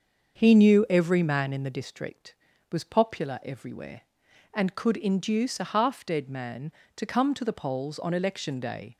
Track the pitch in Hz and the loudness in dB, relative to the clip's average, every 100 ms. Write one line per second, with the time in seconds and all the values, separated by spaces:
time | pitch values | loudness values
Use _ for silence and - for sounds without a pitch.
0 | _ _ _ - 226 220 208 208 214 180 | _ _ _ 2 8 10 10 8 6 2
1 | 165 180 160 143 135 139 135 127 - - | 2 0 2 0 -2 -4 -6 -8 -12 -10
2 | - _ - _ _ _ _ 165 - 220 | -12 _ -20 _ _ _ _ -8 0 2
3 | 226 - 143 127 - 131 123 120 69 - | 2 -2 -8 -8 -10 -12 -12 -12 -14 -16
4 | _ _ _ _ _ 214 185 - 233 208 | _ _ _ _ _ -4 -4 0 -2 0
5 | 202 190 190 214 254 - 190 208 247 - | -2 -2 -2 -2 -2 -6 -2 0 0 -4
6 | - 156 135 131 120 120 151 _ _ - | -6 -6 -4 -10 -10 -10 -12 _ _ -12
7 | 220 233 277 277 226 - 143 131 143 151 | -4 0 0 0 -6 -6 -6 -4 -6 -6
8 | - 175 185 190 - 131 120 110 104 | -4 -2 -4 -6 -8 -6 -6 -10 -12